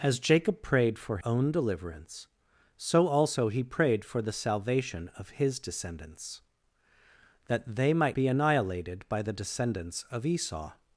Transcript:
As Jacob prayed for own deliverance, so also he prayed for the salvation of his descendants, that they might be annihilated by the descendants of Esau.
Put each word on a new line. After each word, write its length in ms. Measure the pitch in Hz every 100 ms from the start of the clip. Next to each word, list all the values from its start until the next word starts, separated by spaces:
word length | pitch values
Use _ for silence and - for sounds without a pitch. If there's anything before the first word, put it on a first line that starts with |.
As 160 | 143 127
Jacob 460 | - 160 214 180
prayed 340 | - 135 117 113
for 220 | - 101
own 260 | 117 120 139
deliverance, 760 | 165 120 87 87 78 78 - - _ _ _ _ _
so 320 | - 165 175
also 400 | 143 151 - 113
he 160 | 117
prayed 400 | 127 - 156 107
for 180 | - 123
the 80 | 107
salvation 800 | - 120 104 101 131 127 85 85 -
of 120 | -
his 280 | - 139 127
descendants, 840 | - - 90 80 78 78 - - _ _ _ _ _ _ _ _ _ _ -
that 260 | 117 -
they 180 | 107 139
might 240 | 165 147 -
be 100 | 131
annihilated 760 | 131 151 147 95 90 85 92 -
by 140 | 107
the 100 | 107
descendants 720 | 101 101 - 123 98 85 - -
of 160 | 120 143
Esau. 460 | 170 - 80 76 - _